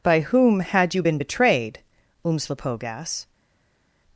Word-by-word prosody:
"By 165 -2 +4
whom 235 +2 +4
had 180 -1 +1
you 185 - 0
been 165 -3 0
betrayed, 145 - +1 0.5
Umslopogaas?" 130 -7 -5
165 Hz, 100 wpm, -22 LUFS, 140-185 Hz, 0.5 s, By